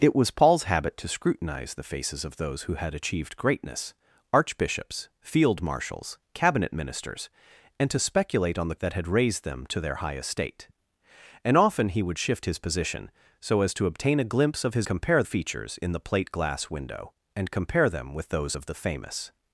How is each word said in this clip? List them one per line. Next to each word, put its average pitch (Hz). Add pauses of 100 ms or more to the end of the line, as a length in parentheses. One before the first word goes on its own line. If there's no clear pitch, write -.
It 143
was 131
Paul's 160
habit 80
to -
scrutinize -
the -
faces 71
of 73
those 71
who 87
had 78
achieved -
greatness, - (400)
Archbishops, - (120)
Field 127
Marshals, 67 (160)
Cabinet 143
Ministers, - (500)
and 139
to 139
speculate 90
on 85
the 80
that 87
had 85
raised 110
them 65
to 95
their 73
high 76
estate; - (760)
and 131
often 185
he 98
would 87
shift -
his 87
position, 80 (300)
so 104
as 95
to 101
obtain 139
a 113
glimpse 143
of 120
his 113
compare 127
features -
in 90
the 80
plate 98
glass 76
window, - (200)
and 98
compare 131
them 69
with 78
those 73
of 71
the 78
famous. 65 (220)